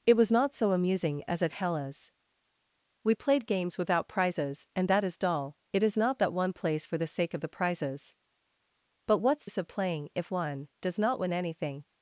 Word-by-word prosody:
It 235 0 +9
was 230 -1 +6
not 270 +5 +4
so 215 -3 +3
amusing 180 -5 +1
as 175 +1 -1
at 165 - +2
Hella's. 155 -7 -3 0.9
We 220 - +5
played 275 +3 +2
games 185 -6 -1
without 175 -2 +1
prizes, 170 -7 -1
and 185 0 +1
that 195 +2 +4
is 185 -3 -1
dull; 150 -6 -1 0.2
it 195 +2 +3
is 215 -2 +4
not 235 +5 +2
that 200 - +2
one 185 +1 0
plays 155 -3 -1
for 165 - -2
the 165 - -1
sake 170 +2 -1
of - - -6
the 160 0 -7
prizes, 165 -6 -2 0.9
but 215 -1 +5
what's 275 +6 +2
use 200 - -5
of 185 -4 -3
playing 170 -7 -3
if 175 +1 -4
one 150 -6 -3
does 185 0 -2
not 225 +5 +2
win 180 -1 -1
anything? 160 -5 -4
180 Hz, 200 wpm, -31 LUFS, 165-205 Hz, 0.9 s, It